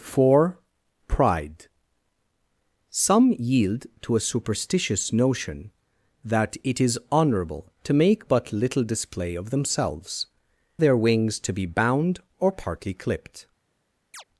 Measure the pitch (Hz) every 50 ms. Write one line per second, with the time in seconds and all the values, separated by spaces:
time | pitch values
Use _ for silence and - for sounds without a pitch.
0 | - - - 139 131 131 135 143 160 180 180 _ _ _ _ _ _ _ _ _
1 | _ - - - 139 110 87 80 76 76 78 _ - _ _ _ _ _ _ _
2 | _ _ _ _ _ _ _ _ _ _ _ _ _ _ _ _ _ _ - -
3 | - - 190 226 262 254 214 - 117 120 135 127 107 92 107 127 - - _ _
4 | - - 117 110 - - - 120 - - 104 - - - - 180 - - 110 95
5 | - - - 113 123 131 127 - - - 73 71 92 107 _ _ _ _ _ _
6 | _ _ _ _ - 110 110 110 110 - - - - 139 123 - 131 123 117 -
7 | _ _ 143 156 160 147 113 95 87 80 78 76 - _ _ _ _ - 147 147
8 | 160 190 220 - - _ 135 120 - - 113 104 117 127 - 139 120 110 117 -
9 | - _ - - 87 87 87 85 95 113 131 139 139 - - - 127 85 76 82
10 | - - - - - _ _ _ _ _ _ _ _ _ _ - 160 143 131 117
11 | 110 117 117 110 110 110 107 - - - 95 95 95 87 85 117 113 120 131 143
12 | 160 180 180 - _ _ _ _ 185 190 190 - - 92 82 - - 101 92 -
13 | - 127 98 - _ - _ - - _ _ _ _ _ _ _ _ _ _ _
14 | _ _ - - - _ _